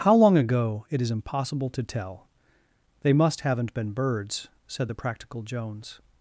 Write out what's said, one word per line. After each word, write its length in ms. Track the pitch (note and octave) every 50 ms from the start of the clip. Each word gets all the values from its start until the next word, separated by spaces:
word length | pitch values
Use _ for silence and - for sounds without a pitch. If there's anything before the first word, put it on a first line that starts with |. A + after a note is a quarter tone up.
How 140 | - G3 A3
long 200 | A#3 A3 G#3 F#3
ago, 520 | D#3+ B2+ A2+ B2+ B2 A#2 A2+ G#2+ G#2+ - _
it 120 | C#3+ C3
is 100 | B2 A2+
impossible 560 | A#2 A2 - - - C#3 C3 - D3+ C#3 C3+ B2+
to 120 | - C3 A#2
tell." 420 | - - A#2+ F#2+ F#2+ F#2 - _ _ _ _ _ _ _ _ _ _ _ _ _ _ _ _
"They 100 | - D3
must 300 | C#3 D3 D#3+ D#3+ - -
haven't 320 | - C#3+ B2+ A#2 A#2+ A2 _
been 180 | B2 A2 G#2
birds," 560 | G2+ B2 C3+ C3+ A#2+ G#2+ G2+ G#2 - - - - _ _ _
said 220 | _ - - B2+
the 80 | A2+
practical 480 | A2+ - - B2+ A2 _ - _ - A#2
Jones. 600 | A2 G#2+ B2+ A#2+ A2+ A2 G#2 G#2+ A2+ - - - _ _ _ _